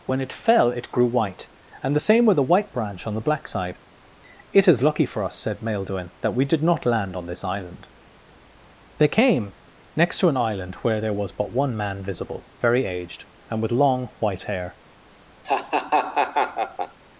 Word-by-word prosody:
When 130 0 -1
it 130 -1 -5
fell, 225 - +4
it 120 0 -7
grew 125 - +3
white; 115 -6 -2 0.3
and 135 +2 0
the - - +4
same 225 +9 +6
with 210 -5 +6
the 145 - +4
white 190 +9 +2
branch 105 -6 -5
on 110 - -4
the 110 - -2
black 150 +5 -1
side. 90 -2 -4 0.7
"It 195 0 +6
is 135 -9 +6
lucky 150 +1 +3
for - - -4
us," - - -2
said - - -2
Maelduin, 95 -4 -4
"that - - 0
we 130 +2 +2
did 150 +2 0
not 170 -4 +2
land 105 -6 0
on 90 -1 -7
this 90 +2 -7
island." 90 -1 -6 1.1
They 150 - +6
came 220 - +3 0.4
next 170 +2 +3
to 185 - +5
an 145 - +1
island 100 -7 -2
where 110 -2 0
there 110 -1 -2
was 100 -3 -4
but - - -4
one 130 -1 0
man 100 -2 -4
visible, 95 -2 -6
very 120 +2 +2
aged, 90 -1 -7 0.2
and 110 -1 -3
with 110 - -2
long, 130 0 +3
white 100 -4 -1
hair. 90 -1 -6
115 Hz, 180 wpm, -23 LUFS, 100-140 Hz, 1.1 s, same